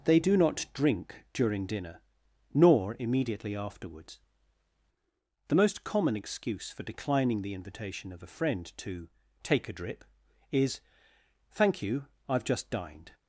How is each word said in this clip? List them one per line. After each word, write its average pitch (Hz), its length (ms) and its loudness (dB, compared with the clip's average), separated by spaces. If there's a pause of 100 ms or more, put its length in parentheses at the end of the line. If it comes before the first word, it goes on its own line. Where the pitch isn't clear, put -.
They 165 140 6
do 190 160 4
not 175 380 4
drink 135 600 -2
during 104 340 0
dinner, 92 340 -8 (520)
nor 131 460 6
immediately 117 560 -2
afterwards. 92 640 -10 (1300)
The - 80 2
most 202 280 4
common 170 320 0
excuse - 580 -6
for - 120 -12
declining 127 580 0
the 98 120 -6
invitation 95 580 -10
of 87 120 -14
a 87 40 -18
friend 107 500 -4
to 87 320 -10 (340)
"take - 240 0
a 104 60 -10
drip," 90 320 -10 (460)
is 135 280 0 (720)
"Thank 101 300 0
you, 120 240 -4 (240)
I've 127 140 -2
just - 260 -4
dined." 78 420 -8 (160)